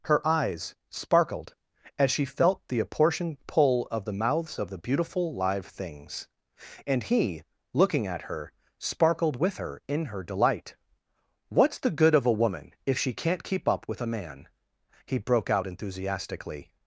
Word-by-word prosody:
Her 150 0 +3
eyes 155 - 0
sparkled - - +1 0.4
as 140 -2 +4
she 145 - +2
felt 175 +7 +2
the 120 -3 0
apportioned 160 +2 +1
pull 130 -6 +4
of 110 -3 -4
the 105 - -4
mouths 145 +10 -1
of - - -3
the 95 - -8
beautiful, 165 - -1
live 95 0 -1
things; 75 -6 -9 0.6
and 135 -3 +1
he, 110 - +1 0.3
looking - - +3
at - - -5
her, - - -8 0.2
sparkled 160 -3 +2
with 185 +9 0
her - - -7
in 145 -3 -2
her 95 -2 -5
delight. - - 0 0.7
"What's - - +4
the - - +1
good 160 0 +5
of 140 -5 +5
a 115 -3 +4
woman 95 - -1
if 135 -2 +1
she 130 -3 0
can't 170 +2 -1
keep 190 -1 -3
up - - +1
with - - -5
a 115 -2 -3
man?" 80 -11 -8 0.6
he 130 - 0
broke 120 -1 +1
out 100 -2 +2
enthusiastically. 95 -4 -6
125 Hz, 165 wpm, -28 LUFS, 100-155 Hz, 0.7 s, good